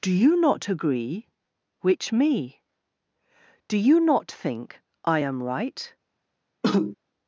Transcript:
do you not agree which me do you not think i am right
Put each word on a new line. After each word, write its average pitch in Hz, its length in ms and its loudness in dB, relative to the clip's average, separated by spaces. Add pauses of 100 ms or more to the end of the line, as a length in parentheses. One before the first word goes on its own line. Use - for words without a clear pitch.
do 190 100 -2
you 269 300 4
not 311 260 0
agree 151 600 -4 (540)
which - 300 -2
me 226 520 0 (1040)
do 214 100 -2
you 262 220 4
not 320 320 0
think 120 500 -8 (240)
i 160 140 2
am 139 260 -4
right 131 500 -8 (1300)